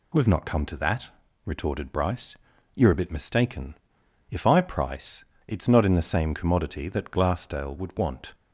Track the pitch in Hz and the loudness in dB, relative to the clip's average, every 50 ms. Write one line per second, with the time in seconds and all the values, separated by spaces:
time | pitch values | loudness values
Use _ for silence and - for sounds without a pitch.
0 | _ _ - 160 127 107 87 71 - - - 78 73 - - 69 71 78 110 131 | _ _ 0 4 4 4 4 2 0 -2 -2 -2 -2 -4 -4 -2 -2 -2 -2 -2
1 | - - _ _ _ _ _ _ _ 101 92 - - 78 69 71 71 65 - 76 | -6 -14 _ _ _ _ _ _ _ -8 -8 -4 -4 -4 -4 -4 -8 -6 -2 -2
2 | 71 87 123 123 - - - _ _ _ _ _ _ _ _ - 127 104 82 73 | -2 -2 -2 -6 -10 -16 -16 _ _ _ _ _ _ _ _ 4 6 6 6 4
3 | 87 - 80 73 - - - 117 123 123 - - 69 67 - _ _ _ _ _ | 0 -4 -4 -8 -8 -2 0 0 0 0 -4 -10 -10 -10 -14 _ _ _ _ _
4 | _ _ _ _ _ _ - 87 - 113 143 180 175 - - - 69 64 69 69 | _ _ _ _ _ _ -10 0 4 4 4 4 2 0 -4 -4 -4 -4 -4 -10
5 | - - - - - _ _ _ _ - 110 92 - 120 123 117 104 98 92 87 | -10 -12 -12 -14 -18 _ _ _ _ -10 -8 -4 2 4 6 6 6 6 4 4
6 | 82 - - 90 80 78 76 - - 85 87 87 82 - - - 73 - - 104 | 2 2 0 0 0 0 -2 -2 0 0 2 2 0 -4 -6 -8 -8 -4 -6 -6
7 | - - - 92 92 90 90 - - - - 71 69 69 69 76 95 87 - - | -6 -2 0 0 2 2 0 -2 -6 -8 -6 -6 -6 -6 -8 -8 -10 -8 -4 -4
8 | 98 73 65 65 - - - _ _ _ | -4 -4 -4 -8 -16 -20 -20 _ _ _